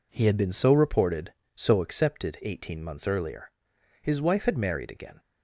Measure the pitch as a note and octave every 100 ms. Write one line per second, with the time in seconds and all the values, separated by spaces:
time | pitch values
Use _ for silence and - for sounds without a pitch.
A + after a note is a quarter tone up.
0 | _ - G#2+ G2+ F#2+ F2+ B2+ D3 D3+ -
1 | F#2 E2 E2 _ _ - - G#2 E2+ -
2 | D3 - E2+ - G#2+ F#2+ - D#2+ D#2+ D2
3 | G2+ G2 D#2 A#1 - _ _ _ _ _
4 | - C#3+ D#3 G3+ - D#3 G2 D2+ A#1+ -
5 | - - _ _